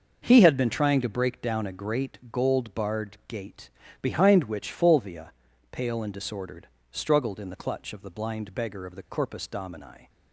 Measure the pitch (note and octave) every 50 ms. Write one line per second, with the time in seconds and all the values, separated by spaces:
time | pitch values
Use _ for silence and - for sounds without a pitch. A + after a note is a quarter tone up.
0 | _ _ _ _ - - A#3+ C4 G3 E3 C#3 B2+ B2+ A#2 - - D3 C#3+ C#3+ C3+
1 | A2+ A2 G2+ A#2+ B2 B2+ - _ - A#2+ A2+ A2 G#2+ G2 F2+ F2+ G2 G#2 A2+ C3
2 | C3+ C3+ - - - A#2 - B2 B2+ C3+ C3 C3 A#2+ A2 _ A2+ G#2+ G#2 A2 A2
3 | G#2+ G2+ - - _ - A#2 G2+ F#2+ G2 _ - - - _ _ - - - _
4 | - C3 - - F#3 G3+ G3+ F#3 C3+ G#2+ G#2+ G#2 - - - - E3+ F3 E3 C3+
5 | G2 G2+ E2+ E2 D#2 - _ _ _ _ _ _ _ _ - - B2+ A#2+ A#2 A#2
6 | A2 G#2 F#2+ G2+ - - G#2+ G2 F#2 - D#2+ E2 - _ _ _ _ _ - -
7 | - - D3+ D3 B2+ A2 G2 G#2+ G2+ F#2 F2+ - - C3+ G#2+ - - - - G2
8 | G2 G2 E2+ G#2+ A2 A2+ A2+ A2 G#2+ G2 F#2 B2+ A#2 A2 G2+ G2 F#2 F2+ F2+ F#2
9 | - _ - - C#3 - - G2 - - - G2+ F#2+ F#2 E2+ - C#2+ C2 A#1+ -
10 | - _ _ _ _ _